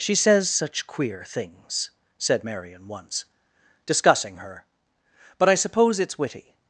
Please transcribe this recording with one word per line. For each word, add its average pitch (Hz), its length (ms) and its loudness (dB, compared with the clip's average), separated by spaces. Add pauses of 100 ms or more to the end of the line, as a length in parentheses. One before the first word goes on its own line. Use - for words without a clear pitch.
"She 208 140 -2
says 196 340 4
such - 380 -4
queer 101 380 -6
things," 92 640 -10 (280)
said 110 280 0
Marion 92 420 -12
once, 98 380 -12 (640)
discussing 131 500 2
her. 92 300 -18 (720)
"But 180 100 6
I 190 60 6
suppose 220 440 2
it's 185 200 -4
witty." - 400 -8 (120)